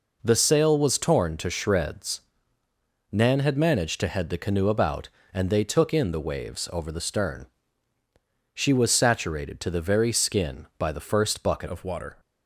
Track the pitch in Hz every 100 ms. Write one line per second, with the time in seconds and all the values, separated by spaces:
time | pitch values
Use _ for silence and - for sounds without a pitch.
0 | _ _ 107 113 - 151 156 151 143 -
1 | - 151 85 80 90 - - 95 73 -
2 | - - _ _ _ _ _ _ _ _
3 | _ 104 117 139 143 139 165 127 80 -
4 | 98 98 85 87 - 101 98 107 90 71
5 | - _ _ 95 92 104 107 - 160 160
6 | 104 80 73 69 - - - 87 78 80
7 | - 107 101 135 - _ _ _ _ _
8 | _ _ _ _ _ - - 131 113 -
9 | 123 117 90 76 69 - 92 85 82 104
10 | 117 - - 104 82 64 76 _ 80 76
11 | - 104 107 - 95 82 - 87 92 85
12 | 65 - _ _